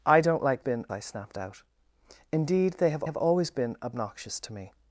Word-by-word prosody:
"I 155 +1 +9
don't 165 0 +2
like 135 -3 +2
been," 120 -3 -3
I 100 - -5
snapped 100 -1 -10
out. 95 0 -10 0.7
Indeed, 185 +4 +3
they 175 -1 +3
have 155 -1 -4
have 160 - -4
always 170 -1 +3
been 120 -3 -3
obnoxious 115 -4 -6
to - - -10
me. 100 -3 -13
140 Hz, 195 wpm, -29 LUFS, 110-165 Hz, 0.7 s, I